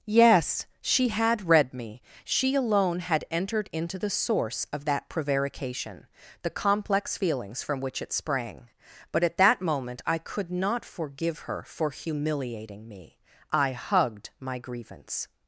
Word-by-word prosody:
Yes, 220 -5 +6 0.2
she 255 -1 +3
had 225 -2 +1
read 150 -6 +6
me, 115 -1 -9 0.2
she 265 +1 +2
alone 200 -9 +2
had 170 -3 0
entered 195 +5 -2
into 170 +4 -4
the 210 - -2
source 190 - +1
of 145 0 -6
that 145 -2 -1
prevarication, 140 -4 -3 0.3
the - - -2
complex 200 0 0
feelings 130 - -2
from 140 -3 -3
which 135 -1 -4
it - - -6
sprang. 115 - -2 0.4
But 175 - +2
at 170 0 -1
that 200 +2 +7
moment 135 -8 -3
I 165 - +2
could 175 +3 -6
not 195 +7 -1
forgive 165 0 -5
her - - -6
for 155 -2 -3
humiliating 130 -9 -5
me. 95 -7 -16 0.3
I 135 -2 +2
hugged 125 - 0
my 130 -1 -6
grievance. 120 -2 -6
155 Hz, 145 wpm, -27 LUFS, 130-195 Hz, 0.4 s, that